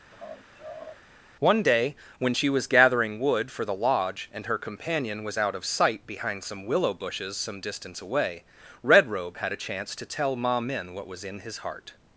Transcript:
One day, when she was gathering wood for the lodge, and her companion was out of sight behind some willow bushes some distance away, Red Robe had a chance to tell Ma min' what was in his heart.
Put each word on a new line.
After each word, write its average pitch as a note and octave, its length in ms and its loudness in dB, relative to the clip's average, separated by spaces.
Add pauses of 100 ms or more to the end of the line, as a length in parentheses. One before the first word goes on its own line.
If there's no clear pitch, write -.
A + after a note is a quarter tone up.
(1400)
One G3+ 240 4
day, B2+ 320 4 (240)
when B2+ 160 2
she C#3+ 160 2
was C3+ 160 2
gathering B2 540 6
wood B2+ 320 2
for A#2+ 120 -6
the G2+ 100 -2
lodge, G2 580 0
and A2 160 -10
her A2 100 -2
companion A2 640 -4
was G#2 160 -6
out G2+ 160 0
of F#2+ 100 -8
sight B2+ 400 0
behind G2+ 400 -6
some G2 220 -10
willow C3+ 280 0
bushes F#2+ 440 -6
some G2+ 220 -8
distance F#2+ 420 -10
away, G2 420 -2 (380)
Red D3+ 260 8
Robe F2+ 300 -4
had G2 140 -4
a - 120 -8
chance G2+ 320 -6
to A#2 100 -10
tell C#3 300 -2
Ma B2 240 0
min' G#2 360 -6
what G2 100 -8
was F#2 180 -10
in G2 160 -10
his - 180 -10
heart. - 360 -10 (220)